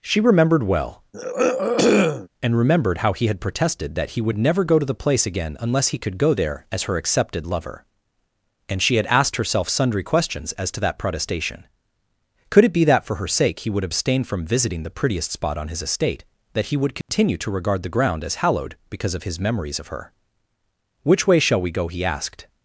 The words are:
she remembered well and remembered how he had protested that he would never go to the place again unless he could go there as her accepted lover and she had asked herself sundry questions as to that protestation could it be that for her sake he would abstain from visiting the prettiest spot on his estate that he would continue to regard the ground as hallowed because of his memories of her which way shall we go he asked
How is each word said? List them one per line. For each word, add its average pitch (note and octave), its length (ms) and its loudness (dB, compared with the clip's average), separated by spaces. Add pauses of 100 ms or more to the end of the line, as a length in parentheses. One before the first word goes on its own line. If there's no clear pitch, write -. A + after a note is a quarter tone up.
she - 180 0
remembered E3 440 6
well E2 400 -2 (1400)
and A#2 160 2
remembered A#2 420 4
how G#2+ 140 2
he - 140 0
had G#2 140 -2
protested E2+ 540 -2
that E2 160 -2
he A#2 100 -2
would G#2+ 160 0
never E3 280 2
go D#3+ 120 4
to D3+ 80 2
the C3+ 80 -2
place - 320 0
again E2 360 -4
unless B2 280 0
he - 100 -4
could F#2+ 180 -6
go C#3+ 180 2
there D2+ 360 -2
as - 120 -4
her F#2+ 140 -2
accepted E2 500 -2
lover E2+ 400 -6 (840)
and F#2+ 120 -2
she B2+ 140 2
had G#2+ 120 2
asked C3+ 300 2
herself G#2 320 -2
sundry A2 340 0
questions - 500 -2
as F#2+ 180 -6
to - 100 -8
that F#2 160 -2
protestation - 680 -6 (840)
could G#3 160 8
it F#3+ 80 0
be E3 120 4
that C#3 200 4
for G2 120 -4
her F2+ 100 -6
sake A2+ 340 0
he - 80 -4
would G2 160 0
abstain B2+ 380 -2
from F2+ 240 -4
visiting G#2+ 360 -2
the D#2+ 80 -8
prettiest G2 400 -2
spot D#2 260 -4
on D#2 120 -8
his D#2+ 140 -8
estate D#2 420 -4 (280)
that G#2+ 140 -2
he D3 100 -2
would C#3 200 -2
continue F3+ 400 0
to - 140 -6
regard F#2+ 320 -2
the F#2 60 -6
ground F2 360 -2
as E2 100 -6
hallowed G2+ 400 -2 (140)
because F#2+ 260 -4
of E2+ 80 -6
his E2+ 160 -6
memories F2+ 400 -4
of - 100 -12
her - 220 -10 (920)
which E3 240 2
way F3+ 120 6
shall A2+ 220 2
we F2+ 100 -2
go F2 160 -2
he F2 160 -4
asked - 440 -4 (180)